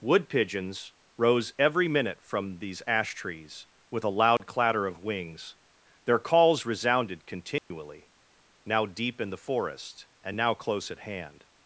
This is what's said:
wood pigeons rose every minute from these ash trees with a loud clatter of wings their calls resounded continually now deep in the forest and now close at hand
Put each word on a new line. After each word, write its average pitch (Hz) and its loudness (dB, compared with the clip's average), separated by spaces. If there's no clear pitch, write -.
wood 156 4
pigeons 95 -2
rose 117 4
every 156 4
minute 135 0
from 98 -4
these 95 -10
ash 110 0
trees 80 -12
with 113 -4
a 101 0
loud 113 4
clatter 113 0
of 87 -8
wings 92 -8
their 120 4
calls 165 6
resounded 117 0
continually 80 -8
now 110 2
deep 113 -6
in 107 -4
the 95 -6
forest 98 -6
and 101 -8
now 117 2
close 104 -4
at 85 -12
hand 82 -12